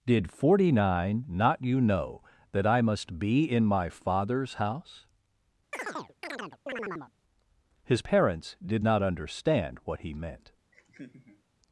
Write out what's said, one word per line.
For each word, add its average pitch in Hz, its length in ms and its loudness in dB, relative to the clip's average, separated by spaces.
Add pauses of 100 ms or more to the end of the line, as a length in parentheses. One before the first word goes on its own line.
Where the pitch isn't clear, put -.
"Did 113 260 2
forty 165 520 4
nine 98 440 0
not 98 360 0
you 127 160 0
know 92 440 0 (300)
that 101 120 0
I 117 160 4
must 104 380 -2
be 117 260 2
in 120 220 2
my 95 220 0
Father's 101 640 -2
House?" 113 500 -6 (2750)
His 123 180 2
parents 113 640 0
did 107 220 0
not 110 180 4
understand 87 840 -2
what - 160 -6
he 82 120 -10
meant. 76 380 -12 (1200)